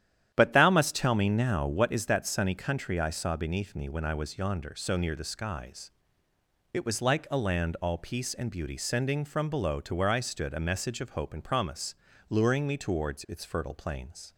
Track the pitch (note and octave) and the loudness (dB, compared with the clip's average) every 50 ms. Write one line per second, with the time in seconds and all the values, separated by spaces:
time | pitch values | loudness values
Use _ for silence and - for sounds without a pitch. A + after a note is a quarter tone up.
0 | _ _ _ _ _ _ _ - A#2 A#2 - C#3 D3+ F3+ F#3+ E3+ D3 - - - | _ _ _ _ _ _ _ 6 6 8 8 8 8 10 8 6 4 4 0 0
1 | - C3 A#2 G#2 G2+ G2+ G#2 A2 B2 B2+ A2 D#2 C#2+ C#2+ D2 F2 A#2 - - A#2 | 2 4 4 4 4 4 4 2 2 2 2 2 2 0 4 2 2 2 2 -2
2 | G#2 - A2 G2 - - - - G2+ F#2+ F#2 - - - C#3 C3 - - F#2+ E2+ | 0 2 0 0 0 -2 -2 0 0 0 0 -2 -2 -4 -4 -4 -2 -2 0 0
3 | D#2+ D#2+ D#2+ - - F2+ E2 D#2 D#2+ D#2 F2 G2 G2+ - - - C#2+ C#2 D2+ D#2+ | 0 0 -2 -2 -2 -2 -2 0 -2 -2 0 -2 -2 -4 -6 -6 -6 -4 -4 -4
4 | D#2 D#2 D#2 D2+ D2+ D2+ - - F#2+ G2 G2+ E2+ D2 D2+ - - - - G2 F2 | -2 -2 -2 -2 -4 -6 -6 -4 -4 -2 -2 -4 -4 -8 -10 -8 -2 0 0 2
5 | F2 E2 D#2 D#2+ D#2 - - - A2 A2 F#2 C#2 B1 C2 - - - - _ _ | 2 0 -2 -4 -6 -8 -8 -6 -6 -6 -6 -6 -8 -12 -14 -16 -18 -18 _ _
6 | _ _ _ _ _ _ _ _ _ _ _ _ _ _ - F3+ - A#2 G2+ - | _ _ _ _ _ _ _ _ _ _ _ _ _ _ -6 -2 -2 0 -2 2
7 | A#2+ B2 C#3 D#3 - - C#3+ C#3 A2 F#2+ F2+ E2+ E2+ E2 E2 - F2 F2 E2+ E2+ | 2 2 2 2 0 -2 -2 0 2 2 2 2 2 0 -2 -2 0 0 -2 -2
8 | - - A#2+ B2 B2+ - - - B2 A2+ F#2+ F2+ D#2 C2+ C#2 C2 - - - B2 | -4 -6 -6 -4 -4 -6 -6 -4 -6 -4 -4 -4 -6 -6 -6 -6 -4 -2 -2 0
9 | C3 C3 C#3+ D3 D3 - - D#3 D3+ D#3 D3+ D3 G2 D#2+ D2 C#2+ - - F2+ E2+ | 0 0 -2 -2 -4 -4 -4 -4 -4 -2 -2 0 0 0 0 -2 -4 -4 -2 0
10 | F#2+ G2+ A2+ B2+ B2 - - - D#2+ C#2 C#2+ D#2+ D#2+ E2+ F#2 F#2 - B2+ A2+ - | 2 2 2 0 -2 -6 -4 -4 -4 -4 -2 -2 0 0 0 0 -2 -6 -4 -6
11 | E2 - - D#2 D2 - - D#2 - - C3+ B2+ G#2+ D#2 C#2 - - - - _ | -8 -6 -4 -6 -6 -4 -8 -12 -4 -2 0 0 0 -2 -6 -8 -10 -10 -10 _
12 | _ _ - - _ _ G#2+ G#2+ A2 A#2+ B2+ C#3+ D3 C#3+ C#3+ C#3 - - F#2 D#2 | _ _ -20 -20 _ _ 2 4 4 4 4 2 0 -2 -4 -4 -2 -2 0 0
13 | D2+ D2+ C#2+ - - - - - - - - E2+ D2 C#2 C#2+ - - F2 D2 B1+ | 0 -2 -4 -6 -10 -12 -10 -12 -10 -4 -4 -4 -4 -4 -8 -8 -6 -6 -6 -6
14 | B1+ C#2+ - - - - _ | -8 -12 -14 -16 -18 -18 _